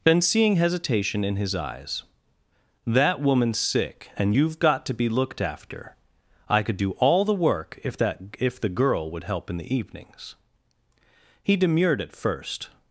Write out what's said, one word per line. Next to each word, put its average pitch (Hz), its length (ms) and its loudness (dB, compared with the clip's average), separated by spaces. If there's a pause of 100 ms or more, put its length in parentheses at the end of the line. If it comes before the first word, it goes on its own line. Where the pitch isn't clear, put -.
Then, 165 180 6
seeing 214 340 2
hesitation 165 680 0
in 101 120 0
his 98 180 -2
eyes: 71 500 -8 (840)
"That 135 340 2
woman's 127 380 4
sick, - 580 -4
and 101 160 2
you've 156 300 2
got 151 260 2
to 127 80 -4
be 117 140 0
looked 127 320 -2
after. - 560 -8 (520)
I 107 140 2
could 101 160 -4
do 95 140 0
all 165 340 2
the 196 160 0
work, 110 420 -2
if - 140 -6
that 104 240 -2 (180)
if 127 220 -2
the 107 80 0
girl 90 400 0
would 82 140 -8
help 92 260 -6
in 87 80 -4
the 85 180 -4
evenings." - 600 -10 (1080)
He 202 140 2
demurred 170 420 2
at - 160 -8
first. - 540 -6 (220)